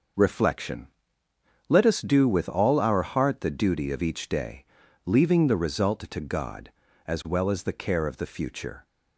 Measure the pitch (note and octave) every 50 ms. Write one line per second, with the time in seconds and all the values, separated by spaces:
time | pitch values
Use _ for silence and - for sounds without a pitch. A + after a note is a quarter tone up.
0 | _ _ _ G2 G2+ F2+ - - A2+ E2 - - - - C2+ - C#2 - _ _
1 | _ _ _ _ _ _ _ _ _ _ _ _ _ _ C#3 F#3 G#3+ A#3 G3+ -
2 | - F#2+ C#3 C#3 C3+ B2 G2 F2 D#2+ - - F#2 G2+ A#2+ C#3+ D3 G#2+ A2+ G#2+ F#2
3 | E2+ - - C3 C3+ C#3+ C3 _ - - C#2+ - A2 F#2+ F2 D2+ C#2+ C2+ C#2 C2+
4 | E2+ E2 D2+ - - _ E2+ D2+ B1+ A1+ A1 - _ _ _ _ _ _ _ _
5 | _ F2+ G2 B2+ E3 D#3+ F3+ E3+ D#3+ C3+ A2+ E2+ E2+ D#2 - - G2+ G2 G#2+ -
6 | - - - E2+ D2+ C2+ - D#2+ C2+ A#1 G#1 G#1 G#1 - _ _ _ _ _ _
7 | _ - E2 D#2+ - D#2+ E2 F2+ F#2+ G2+ G2+ F2+ - - - - - - F#2 E2
8 | D#2 D2+ C2 - E2 - - - D#2 B1 - - - A#1+ G1+ - _ _ _ _
9 | _ _ _